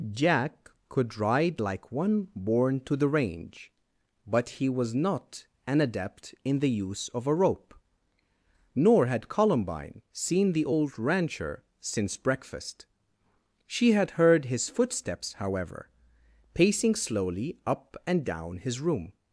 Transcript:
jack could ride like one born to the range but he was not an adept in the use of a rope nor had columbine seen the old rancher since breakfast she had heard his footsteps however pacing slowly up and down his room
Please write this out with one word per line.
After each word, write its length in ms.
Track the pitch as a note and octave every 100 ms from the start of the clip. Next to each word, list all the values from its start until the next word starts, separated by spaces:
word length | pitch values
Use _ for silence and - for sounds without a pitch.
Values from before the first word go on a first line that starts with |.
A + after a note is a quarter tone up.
| A2
jack 600 | G#2+ E3 D3 C3 - - _ _
could 280 | - A#2 G#2+
ride 440 | G#2+ C3 E3+ D#3
like 320 | G2+ F#2+ -
one 380 | B2 F#3+ G#3+ F#3+
born 440 | G2 F#2+ A#2 C3 C3+
to 140 | -
the 140 | C#3 C#3+
range 640 | D3+ A2 E2 F2 - - _ _ _ _ _ G#2
but 240 | A#2 A#2+
he 180 | - C3+
was 260 | B2+ A#2+
not 500 | A#2+ F#3 E3+ _ - - _ -
an 140 | C#3+
adept 540 | C#3 G#2+ F#2+ - - -
in 160 | - C#3
the 100 | C#3
use 380 | A2 F#2+ G2+ -
of 180 | A#2+ B2+
a 80 |
rope 400 | D#3+ F#3 - _ - _ _ _ _ _ _ _ _ _
nor 320 | B2 F#3+ A3+ B2
had 220 | A#2+ -
columbine 720 | - G#3+ C#3+ F2+ D#2+ C#2+ - _
seen 400 | - - F3 G3
the 120 | D#3+
old 320 | D3+ D#3+ C#3+ -
rancher 680 | A#2 F#3 E3 - D2+ - _ _
since 360 | - - G2+ -
breakfast 720 | C3 C3 - - - - - _ _ _ _ _ _ _ _
she 260 | - A#3+
had 180 | G#3 F#3
heard 360 | - E3 E3 B2+
his 220 | B2 -
footsteps 640 | - B3 - - F2 -
however 580 | - G2 F#2+ E2+ - - _ _ _ _ _ _
pacing 400 | - G3+ G#3 A3+
slowly 640 | G#3+ - G#2+ F#2 F2+ C#3 - -
up 300 | B2+ _ - -
and 180 | F3+
down 340 | A#2+ E2 E2 F#2
his 220 | B2+ A#2+
room 320 | D#3 B2+ E2 _ _